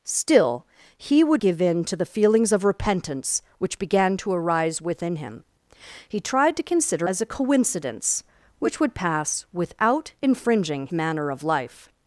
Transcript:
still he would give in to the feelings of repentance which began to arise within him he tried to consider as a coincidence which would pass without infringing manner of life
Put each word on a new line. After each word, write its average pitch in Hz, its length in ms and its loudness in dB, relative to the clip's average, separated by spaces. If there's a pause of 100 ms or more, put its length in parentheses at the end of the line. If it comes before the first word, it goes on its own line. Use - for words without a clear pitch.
still 156 600 2 (320)
he 294 260 2
would 302 180 2
give 175 220 0
in 170 240 2
to 185 100 -6
the 170 100 -2
feelings 214 460 4
of 196 120 2
repentance 185 800 -2 (160)
which - 200 -4
began 190 400 2
to 190 160 -4
arise 165 480 0
within 170 340 -4
him 120 280 -10 (640)
he 208 120 -4
tried 294 380 2
to 330 40 -4
consider 185 480 0
as 185 160 -2
a 220 40 -2
coincidence 240 1000 -2 (340)
which - 220 -2
would 294 140 0
pass 160 600 -4
without 220 580 0 (100)
infringing 214 680 0
manner 156 380 -2
of 139 140 -6
life 147 500 -4 (140)